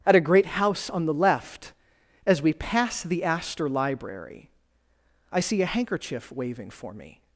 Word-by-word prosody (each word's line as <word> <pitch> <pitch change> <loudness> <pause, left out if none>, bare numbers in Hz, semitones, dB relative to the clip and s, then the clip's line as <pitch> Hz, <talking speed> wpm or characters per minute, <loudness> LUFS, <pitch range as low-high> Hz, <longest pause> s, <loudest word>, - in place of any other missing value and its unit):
At 195 - +8
a 185 - +9
great 185 +5 +5
house 200 -2 0
on 175 -3 -3
the 155 - +1
left, 190 +6 0 0.5
as 190 -7 +4
we 155 0 +3
pass 235 +7 -1
the 175 0 -3
Astor 165 -2 -2
Library, 135 -1 -5 0.8
I 180 - +1
see 190 +3 +1
a 185 - +1
handkerchief 185 - -4
waving 125 -1 -8
for - - -14
me. - - -19
175 Hz, 165 wpm, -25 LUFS, 145-195 Hz, 0.8 s, a